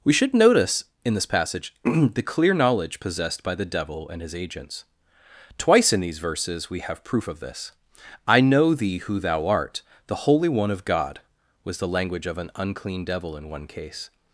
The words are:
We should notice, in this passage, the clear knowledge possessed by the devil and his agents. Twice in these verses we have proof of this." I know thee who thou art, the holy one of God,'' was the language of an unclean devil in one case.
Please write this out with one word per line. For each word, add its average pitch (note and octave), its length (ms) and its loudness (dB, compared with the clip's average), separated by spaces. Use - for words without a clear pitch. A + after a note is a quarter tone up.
We D3 100 4
should C4 200 2
notice, A3 520 4
in A#2+ 80 0
this G2 140 -2
passage, - 560 -4
the C#3+ 400 2
clear F3+ 320 2
knowledge B2 460 0
possessed E2+ 440 -6
by F#2 100 -4
the F#2 120 -4
devil D#2 420 -6
and E2 140 -10
his E2 140 -10
agents. - 500 -10
Twice - 340 4
in G2+ 80 2
these E2+ 200 -6
verses E2+ 500 -6
we F2+ 100 -6
have - 240 -10
proof - 240 -2
of D#2+ 140 -10
this." - 320 -12
I A#2 120 8
know C#3 340 6
thee G2 260 -2
who G2+ 200 -4
thou D#2+ 260 -2
art, F2+ 360 -2
the - 160 -6
holy D3+ 240 4
one G#2 240 0
of G2 140 -6
God,'' D#2 340 -2
was - 140 -8
the F#2+ 80 -2
language F2+ 380 -4
of F2+ 120 -6
an E2+ 180 -8
unclean F#2+ 480 -6
devil F2 320 -6
in D2+ 140 -14
one D2 180 -10
case. - 420 -14